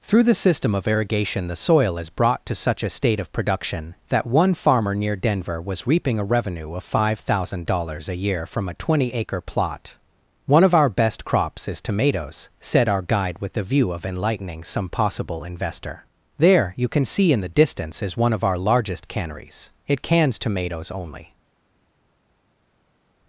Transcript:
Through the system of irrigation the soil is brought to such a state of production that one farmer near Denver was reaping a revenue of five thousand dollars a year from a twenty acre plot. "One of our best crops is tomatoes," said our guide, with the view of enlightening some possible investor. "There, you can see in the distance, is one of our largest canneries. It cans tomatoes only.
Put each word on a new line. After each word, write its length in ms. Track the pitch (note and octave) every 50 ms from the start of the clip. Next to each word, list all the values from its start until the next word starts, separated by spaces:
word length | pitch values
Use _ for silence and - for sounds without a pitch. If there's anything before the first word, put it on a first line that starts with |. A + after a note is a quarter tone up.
| -
Through 200 | - G#3 A#3 A#3
the 120 | A#3+ A3
system 380 | - - F#3 D#3+ - - A#2+ G2+
of 140 | G2 -
irrigation 600 | A2+ A2 G#2+ G#2+ G2+ A2 G#2 G#2+ - - G#2 F2+
the 80 | F2 F2
soil 420 | - - - E3 D3+ B2 G2 E2+ E2+
is 100 | E2+ -
brought 360 | _ - A#2 A#2+ B2 - _
to 80 | - -
such 260 | - - C3 A2 -
a 80 | - F#2+
state 300 | - - - B2 G#2+ G2+
of 120 | F#2 -
production 640 | - - G2+ G#2 F#2+ - - - - E2+ D#2 E2 F2 _ _ _
that 160 | C3 A2+ -
one 300 | A#2+ A#2 D3 F3+ G3 F3+
farmer 400 | - - D#3 C3 A#2+ G#2+ G2+ G2
near 200 | G2+ G#2 G#2 G#2
Denver 460 | F#2+ F#2 A2+ G#2 F#2+ E2+ G2+ E2+ E2
was 240 | E2+ G2 F#2+ - -
reaping 320 | A#2 D#3 F3 _ C#3+ A2+
a 60 | G#2+ G2+
revenue 500 | G2+ A#2 A#2+ G#2 G#2 F2+ E2 D#2 D2+ E2
of 100 | F#2
five 380 | - - - A#2 G#2+ G#2+ A2 -
thousand 460 | - - A2 G2 F2+ - - F2+ E2+
dollars 420 | - G2 F2+ E2+ E2 D#2 D2+ D2+ G2
a 80 | F#2
year 300 | F2+ G2 G2+ F#2+ E2 E2
from 240 | - - - G2+ F#2
a 40 | E2+
twenty 380 | - - - D#3+ D3+ C3 B2
acre 300 | B2 A#2 - - - F#2
plot. 540 | - - - A2+ F#2 E2 - - _ - - _ _ _ _ _ _ _ _ _ _
"One 180 | - C#3 E3 F3+
of 100 | F#3 E3+
our 140 | D#3+ D3 B2+
best 380 | G2 - A#2 A2+ - - -
crops 420 | - - G#2 F2 D#2+ _ - - -
is 140 | E2+ -
tomatoes," 680 | - - G2+ G2+ B2+ D3 A2+ F2 D2+ C#2+ - - - - _ _
said 280 | - - - C#3+ A#2+ A2
our 140 | G2+ F#2+
guide, 380 | F2+ - A#2 G2+ F#2+ F#2 E2+ -
with 120 | G2+ F#2+
the 100 | - A#2
view 300 | G2 F#2+ C3 C#3+ A#2+ F#2
of 140 | F2 E2 F#2
enlightening 580 | F#2+ F#2 F#2 F#2 A2 A2+ - G2 F#2 D#2+ D#2+ E2
some 240 | - - A2+ F#2+ F2+
possible 560 | - - A2 G2+ - - F2+ - F2 D#2+ D2+
investor. 600 | F2 F2+ E2+ F#2 E2 - - - - F2+ - - _ _ _ _ _ _ -
"There, 340 | D3 F3+ F#3+ D#3 G2+ F2+ - -
you 100 | B2 A#2+
can 160 | - D3 C3+
see 300 | - - - G3 F3 C#3
in 80 | G#2+
the 120 | F#2 E2+ -
distance, 480 | D3 D3+ D3 - - E2 D#2+ - -
is 140 | G#2 F#2+ F#2
one 160 | A#2 A#2 A#2
of 100 | A2+ G2
our 160 | G#2+ G2 F#2 F2+
largest 480 | F#2 G2+ A#2 B2+ G#2+ G2+ F2+ - -
canneries. 640 | - - A2+ F2 D#2+ D2+ D2 - - - - - - _ _ _
It 140 | - C#3+ B2+
cans 380 | - - E3+ E3+ D#3+ C3+ A#2+ -
tomatoes 520 | - A2+ G2+ F#2 F2+ F2 F2 D#2+ D#2+ -
only. 440 | F2 F#2+ F2+ D#2+ - - E2 _ _ _ _ _ _ _ _ _ _ _ _ _ _ _ _ _ _ _ _ _ _ _ _ _ _ _ _ _ _ _ _ _ _ _ _ _ _ _ _